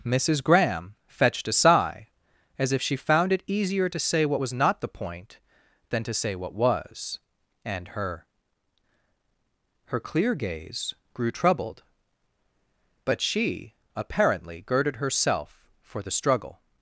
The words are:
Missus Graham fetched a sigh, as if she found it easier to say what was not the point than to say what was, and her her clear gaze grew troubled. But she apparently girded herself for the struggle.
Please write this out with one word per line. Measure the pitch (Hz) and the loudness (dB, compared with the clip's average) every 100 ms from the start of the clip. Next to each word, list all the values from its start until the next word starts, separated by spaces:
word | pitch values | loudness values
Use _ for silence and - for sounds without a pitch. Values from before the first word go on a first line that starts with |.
Missus | 117 127 - 151 | 0 0 2 0
Graham | 151 175 160 85 90 - | 6 6 6 -2 -8 -20
fetched | _ - 127 - - | _ 2 2 2 -2
a | |
sigh, | - 165 160 82 92 110 _ _ _ _ - | 4 6 6 4 -6 -20 _ _ _ _ -4
as | 135 | -2
if | 131 | 0
she | - | -2
found | 135 - 156 185 | -4 2 4 4
it | 190 | -2
easier | - 202 190 196 185 | -2 -2 -2 -2 -2
to | 170 | -2
say | - 160 | -2 0
what | 151 139 | 2 0
was | 131 | -2
not | 123 147 208 | 2 0 0
the | 113 | -8
point | - 92 87 95 - _ _ _ _ _ | -6 -8 -8 -14 -20 _ _ _ _ _
than | 117 | -4
to | 113 | -4
say | 110 113 92 | -4 -2 -4
what | 90 | -6
was, | 87 123 92 - - - - _ _ _ _ | 0 2 2 -4 -14 -12 -14 _ _ _ _
and | 113 95 90 | -8 -8 -6
her | 107 95 85 _ _ _ _ _ _ _ _ _ _ _ _ _ _ _ _ _ | -6 -6 -6 _ _ _ _ _ _ _ _ _ _ _ _ _ _ _ _ _
her | 120 | -6
clear | - 156 226 | -2 0 0
gaze | 190 104 80 80 - - - _ | -2 -4 -6 -10 -8 -10 -10 _
grew | - 117 | -4 -4
troubled. | - 175 180 113 - _ _ _ _ _ _ _ _ _ _ _ _ - | 2 2 2 -4 -10 _ _ _ _ _ _ _ _ _ _ _ _ -2
But | - | 0
she | - 208 226 92 117 _ _ - | 0 0 -2 -4 -10 _ _ -10
apparently | - - 196 92 82 85 | -4 2 2 2 -6 -14
girded | - 127 143 120 | -2 0 0 -2
herself | 139 - 147 92 - _ _ _ | -4 0 0 0 -4 _ _ _
for | _ 110 | _ -10
the | 98 | -6
struggle. | - 143 127 71 - _ _ | -2 0 0 -2 -16 _ _